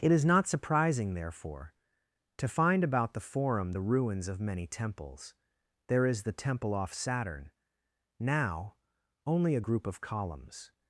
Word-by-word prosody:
It 160 - +6
is 160 -3 +6
not 180 +3 +7
surprising, 155 - +2
therefore, 80 -3 -9 0.6
to 135 - -1
find 175 +6 +4
about 125 -7 +2
the 110 - -7
Forum 115 -8 -1
the 95 +1 -4
ruins 105 -4 0
of 95 0 -6
many 95 -5 -4
temples. 85 - -8 0.5
There 125 +1 +4
is 120 -5 +1
the 110 - -3
temple 125 -6 -3
off 95 -1 -3
Saturn, 95 - -4 0.7
now 105 - -1 0.5
only 165 -1 +3
a 120 - 0
group 115 -1 -1
of 95 - -7
columns. 90 -11 -8
110 Hz, 150 wpm, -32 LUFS, 95-135 Hz, 0.7 s, not